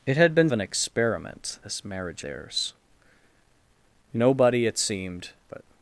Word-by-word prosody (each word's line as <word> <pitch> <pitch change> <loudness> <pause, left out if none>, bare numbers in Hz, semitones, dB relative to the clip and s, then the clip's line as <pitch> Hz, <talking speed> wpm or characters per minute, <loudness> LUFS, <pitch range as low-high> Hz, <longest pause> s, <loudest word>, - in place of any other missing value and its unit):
It 135 +1 0
had 170 -1 +7
been 165 0 +6
an 110 - 0
experiment, 115 +3 -2
this - - -6
marriage 95 -5 -9
theirs. - - -4 1.4
Nobody, 120 0 +4
it 110 - -2
seemed, 95 -4 -3 0.2
it. - - -17
115 Hz, 125 wpm, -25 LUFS, 95-130 Hz, 1.4 s, had